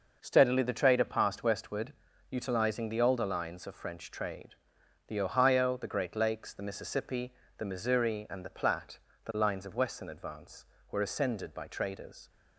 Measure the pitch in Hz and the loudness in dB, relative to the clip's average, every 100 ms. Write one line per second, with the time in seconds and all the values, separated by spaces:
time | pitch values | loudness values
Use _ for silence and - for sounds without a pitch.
0 | _ _ - 160 127 131 123 120 135 123 | _ _ 4 6 8 6 2 4 4 6
1 | 117 120 104 - 120 107 - 104 127 - | 4 4 2 2 0 0 -2 -6 -6 -10
2 | _ _ _ 127 - 117 110 107 113 113 | _ _ _ -6 -2 0 0 0 -2 2
3 | 120 127 101 92 85 87 - - 90 87 | 2 2 0 -2 -4 -8 -12 -8 -10 -8
4 | - - 92 85 - - _ _ _ _ | -12 -6 -6 -6 -14 -20 _ _ _ _
5 | _ 107 98 127 131 127 127 127 110 104 | _ -2 0 4 6 6 2 -2 -2 -2
6 | 92 110 110 110 - - 101 - 95 139 | -2 0 0 0 -10 -8 -6 -6 -4 -4
7 | - 127 123 _ _ - 104 92 110 127 | -2 -4 -6 _ _ -8 -4 -2 0 2
8 | 117 107 104 95 90 - 120 80 - - | 2 -2 -6 -8 -10 0 0 0 -6 -20
9 | _ _ - 107 107 98 95 110 127 - | _ _ -6 0 0 0 -6 -2 -2 -2
10 | 90 80 85 76 76 - - _ _ 101 | -10 -8 -10 -10 -16 -20 -20 _ _ -2
11 | 101 - 131 107 87 82 76 - 101 95 | -2 0 0 0 -6 -8 -10 -4 -4 -4
12 | 64 - - _ _ | -12 -16 -20 _ _